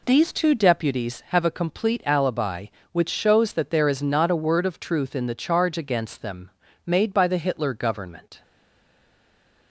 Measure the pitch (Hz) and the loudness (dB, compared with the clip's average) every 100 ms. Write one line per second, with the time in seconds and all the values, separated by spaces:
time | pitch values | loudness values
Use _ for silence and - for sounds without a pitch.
0 | - 269 330 - 311 269 190 170 147 127 | 4 4 4 0 0 4 4 4 0 -2
1 | 120 - - 180 165 - 170 - 220 233 | -4 -8 -2 0 0 -2 -6 -2 -2 -2
2 | - 147 135 117 104 87 104 _ _ 175 | 0 2 2 0 -4 -4 -10 _ _ -2
3 | 170 - 214 220 226 - 143 160 151 135 | -2 0 2 4 2 -2 -2 0 2 0
4 | 143 143 170 170 156 165 180 - - 160 | 0 2 2 0 0 0 -2 -6 -4 -2
5 | 135 135 123 120 - 170 180 165 143 120 | -2 -4 -4 -6 -2 0 0 -4 -4 -4
6 | 110 - 107 90 92 _ _ _ - 180 | -4 -10 -10 -10 -14 _ _ _ -2 0
7 | 208 196 180 180 160 - 147 113 117 107 | 2 2 2 0 -4 -4 -4 -2 -4 -4
8 | 92 82 _ - _ _ _ _ _ _ | -10 -14 _ -20 _ _ _ _ _ _
9 | _ _ _ _ _ _ _ | _ _ _ _ _ _ _